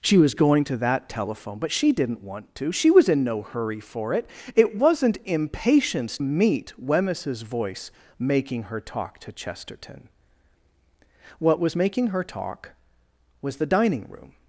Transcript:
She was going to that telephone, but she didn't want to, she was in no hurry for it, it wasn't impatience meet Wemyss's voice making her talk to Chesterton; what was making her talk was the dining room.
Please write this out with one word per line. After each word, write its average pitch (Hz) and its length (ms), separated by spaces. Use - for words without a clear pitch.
She 202 140
was 151 160
going 147 320
to 135 120
that 120 320
telephone, 107 500
but 151 120
she 294 200
didn't 120 320
want 98 320
to, 143 160
she 311 180
was 349 180
in 147 160
no 113 200
hurry 110 360
for 110 340
it, 214 140
it 226 200
wasn't 262 500
impatience 160 960
meet 151 560
Wemyss's 147 680
voice 107 480
making 131 440
her 104 180
talk - 400
to - 120
Chesterton; - 760
what 160 220
was 165 160
making 196 320
her 185 160
talk 95 480
was 139 160
the 156 100
dining 185 420
room. - 260